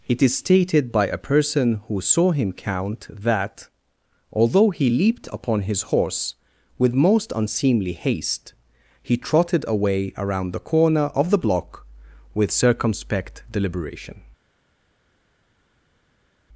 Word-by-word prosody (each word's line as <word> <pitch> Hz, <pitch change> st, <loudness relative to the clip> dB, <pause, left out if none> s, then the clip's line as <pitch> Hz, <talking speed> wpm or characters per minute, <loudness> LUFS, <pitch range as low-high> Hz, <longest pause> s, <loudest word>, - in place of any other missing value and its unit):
It 125 Hz, +1 st, -1 dB
is 130 Hz, -2 st, +4 dB
stated 180 Hz, -9 st, +3 dB
by 105 Hz, -3 st, +2 dB
a -, -, -4 dB
person 140 Hz, -6 st, +1 dB
who 100 Hz, -4 st, -3 dB
saw 175 Hz, -, +5 dB
him 135 Hz, -, -1 dB
count 100 Hz, +3 st, -6 dB
that, 105 Hz, -1 st, -3 dB, 0.7 s
although 115 Hz, -, +4 dB
he 150 Hz, -9 st, 0 dB
leaped 200 Hz, -, +1 dB
upon 110 Hz, -4 st, -2 dB
his 100 Hz, -1 st, -2 dB
horse -, -, -1 dB, 0.4 s
with 125 Hz, -1 st, +2 dB
most 200 Hz, +11 st, +3 dB
unseemly 110 Hz, -3 st, 0 dB
haste, 80 Hz, -, -3 dB, 0.5 s
he 120 Hz, -, 0 dB
trotted 170 Hz, +4 st, +1 dB
away 100 Hz, -3 st, -1 dB
around 95 Hz, -2 st, -3 dB
the -, -, -6 dB
corner 160 Hz, -2 st, +2 dB
of 145 Hz, +6 st, +1 dB
the 205 Hz, -, +4 dB
block 90 Hz, -, -3 dB, 0.5 s
with 105 Hz, -2 st, 0 dB
circumspect 110 Hz, -5 st, 0 dB
deliberation. 90 Hz, -, -6 dB
120 Hz, 120 wpm, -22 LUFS, 100-150 Hz, 0.7 s, saw